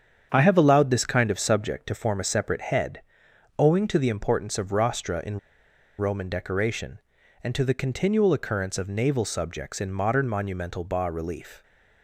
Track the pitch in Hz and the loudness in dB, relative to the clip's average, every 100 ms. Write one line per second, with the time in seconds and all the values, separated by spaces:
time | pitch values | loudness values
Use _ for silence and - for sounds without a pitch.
0 | _ _ _ 131 160 185 147 143 143 120 | _ _ _ 4 6 8 8 6 6 2
1 | - 127 113 95 - 107 107 67 - 107 | 2 2 2 0 2 0 0 -8 -6 -4
2 | 113 101 92 110 - 82 - 131 76 - | -2 -2 0 -2 -2 -4 -2 -2 -2 -10
3 | _ _ _ _ _ - 147 180 208 170 | _ _ _ _ _ 2 4 4 0 0
4 | 131 104 - 117 101 - 98 101 117 - | 0 -2 0 -2 -2 -6 -2 0 0 -2
5 | - 85 - 104 _ _ _ _ _ - | -6 -6 -6 -8 _ _ _ _ _ -4
6 | 101 101 92 90 - 95 113 - 65 - | -2 -2 -4 -6 -4 -2 -2 -4 -10 -14
7 | _ _ _ _ 120 120 131 127 131 123 | _ _ _ _ -6 -2 0 0 -2 0
8 | 190 214 202 143 - 104 95 - 95 101 | 2 4 4 2 0 -2 -2 -4 -4 0
9 | 131 135 101 - 82 76 69 - 95 95 | 0 0 -2 -2 -4 -6 -10 -6 -6 -2
10 | 104 131 131 104 101 90 87 92 87 90 | 0 0 0 -2 -4 -6 -6 -6 -4 -2
11 | 90 82 82 78 - - _ _ _ _ | -2 -4 -6 -8 -12 -20 _ _ _ _